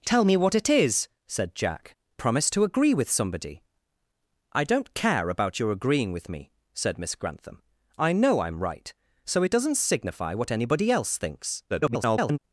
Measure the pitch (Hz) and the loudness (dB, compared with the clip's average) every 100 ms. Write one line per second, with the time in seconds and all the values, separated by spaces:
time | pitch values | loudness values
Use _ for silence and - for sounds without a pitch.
0 | - 240 196 190 185 220 247 294 143 - | 2 4 6 6 4 2 4 4 4 2
1 | - _ _ - 90 - 98 80 - _ | -4 _ _ -4 -4 -2 -4 -4 -14 _
2 | _ - 120 123 - 202 208 254 294 196 | _ -4 0 0 0 0 0 2 2 2
3 | 117 - 98 85 76 73 _ _ _ _ | 0 0 -2 -4 -10 -14 _ _ _ _
4 | _ _ _ _ _ - 147 247 - - | _ _ _ _ _ -4 0 -2 -2 -2
5 | 226 139 85 90 98 - 110 98 123 147 | 0 0 0 -2 -2 -2 -2 0 0 0
6 | 104 87 - 78 71 _ _ - 104 85 | 0 -6 -8 -12 -12 _ _ -4 -4 -4
7 | 87 - 90 73 - 92 _ _ _ - | -8 -6 -8 -10 -18 -20 _ _ _ -4
8 | 160 180 269 160 85 82 90 78 - - | 0 2 2 2 0 -4 -4 -6 -14 -20
9 | _ _ - 185 185 233 285 277 - 156 | _ _ -4 0 2 2 0 -2 0 -2
10 | 98 - 82 98 120 113 120 151 214 240 | -2 -6 -6 -4 -2 -2 0 0 2 0
11 | 107 - 85 76 - - _ 87 147 117 | -2 -4 -6 -6 -10 -10 _ -2 0 0
12 | 117 156 151 147 _ | 2 2 0 -2 _